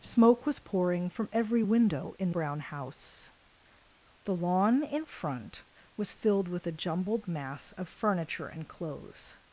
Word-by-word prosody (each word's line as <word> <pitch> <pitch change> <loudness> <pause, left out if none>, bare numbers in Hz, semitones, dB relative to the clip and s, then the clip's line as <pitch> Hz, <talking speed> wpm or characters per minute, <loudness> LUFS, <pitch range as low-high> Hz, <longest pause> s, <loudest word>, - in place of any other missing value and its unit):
Smoke 240 +2 +7
was 295 - +1
pouring 180 -2 0
from 220 +3 -4
every 230 +1 +2
window 225 0 +3
in 190 -2 0
brown 150 -4 -2
house. 140 -2 -9 0.9
The 195 - -1
lawn 190 - +4
in 300 +2 -3
front 140 - -7 0.3
was 210 -2 -2
filled 200 -3 +2
with 175 0 -5
a 170 - -1
jumbled 185 +7 -2
mass 145 0 -6
of 185 -3 -8
furniture 190 -8 -1
and 160 -1 -10
clothes. 160 -5 -10
185 Hz, 145 wpm, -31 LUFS, 165-220 Hz, 0.9 s, Smoke